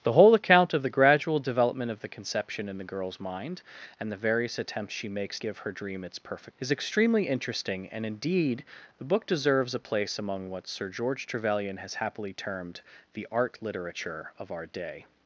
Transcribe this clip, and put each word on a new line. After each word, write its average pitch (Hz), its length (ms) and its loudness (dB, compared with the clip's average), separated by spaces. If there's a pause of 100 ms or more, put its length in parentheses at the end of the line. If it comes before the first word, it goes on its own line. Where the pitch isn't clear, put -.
The 117 100 2
whole 196 200 12
account 180 400 6
of 151 80 2
the 131 80 -2
gradual 147 500 6
development 123 520 0
of 104 100 -8
the 110 60 -10
conception - 600 -6
in 95 120 -8
the 98 40 -8
girl's 92 360 -6
mind, 98 420 -8 (380)
and - 120 -6
the 98 60 -6
various 113 400 0
attempts 107 380 -8
she - 120 -8
makes 101 320 -6
give 107 220 -6
her 104 120 -6
dream 95 320 -8
its - 160 -12
perfect - 400 -12
is 131 100 -6
extremely 214 540 2
interesting 104 720 -4
and, 110 120 -6
indeed, 127 600 0 (340)
the 123 60 -10
book 185 200 0
deserves 135 500 2
a 117 40 -4
place 104 400 -2
among 98 300 -6
what 92 180 -8
Sir - 220 -8
George 120 380 -4
Trevelyan 104 500 -2
has 92 180 -12
happily 104 380 -6
termed 92 480 -8 (320)
'the 107 180 -8
art 120 300 -2
literature' 87 800 -8
of 95 100 -10
our 82 160 -8
day. 78 400 -10 (180)